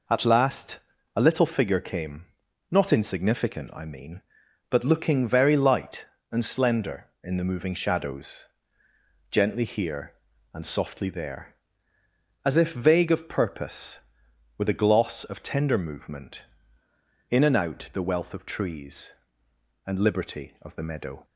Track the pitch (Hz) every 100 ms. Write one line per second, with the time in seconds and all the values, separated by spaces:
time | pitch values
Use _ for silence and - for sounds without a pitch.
0 | _ 113 117 117 135 - - - _ _
1 | _ - 131 165 156 - 104 92 - 90
2 | 78 73 - _ _ _ _ 185 190 123
3 | 104 87 95 120 117 - 69 - 80 67
4 | 71 87 _ _ _ _ _ 123 123 160
5 | - 139 120 123 139 151 135 127 - -
6 | - _ _ 117 117 - 123 117 95 69
7 | - _ 87 92 92 92 95 90 - 90
8 | 71 67 - - - _ _ _ _ _
9 | _ _ _ 107 104 104 113 - 85 73
10 | 73 _ _ _ _ 82 80 - 90 -
11 | 95 87 73 67 - _ _ _ _ _
12 | _ _ _ _ 139 139 165 123 131 170
13 | 165 160 - - 110 - 71 - - -
14 | _ _ _ _ _ - 104 101 107 107
15 | 113 - - 101 - 139 143 113 82 71
16 | - 71 69 - - _ _ _ _ _
17 | _ _ _ 123 147 123 85 73 - 101
18 | 90 90 87 - - - 95 78 71 -
19 | - - _ _ _ _ _ _ - 95
20 | 104 92 85 76 69 _ 82 - 80 78
21 | 67 69 _